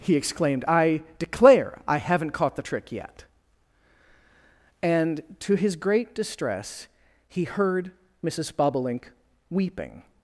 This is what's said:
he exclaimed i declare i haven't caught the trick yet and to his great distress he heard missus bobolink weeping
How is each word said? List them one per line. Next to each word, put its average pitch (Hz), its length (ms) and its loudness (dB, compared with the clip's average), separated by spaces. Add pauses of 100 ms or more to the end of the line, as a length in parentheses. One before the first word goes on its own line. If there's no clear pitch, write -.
he 180 140 2
exclaimed 139 520 -2
i 160 360 2 (140)
declare 196 680 6
i 147 120 0
haven't 160 340 -2
caught 156 240 -2
the 139 60 -6
trick - 280 -8
yet - 360 -14 (1600)
and 165 400 0 (180)
to - 140 0
his 190 220 0
great 208 380 -2
distress 113 760 -6 (400)
he 180 160 -4
heard 185 480 -2 (300)
missus 160 280 -6
bobolink 127 640 -2 (380)
weeping 170 540 -6 (200)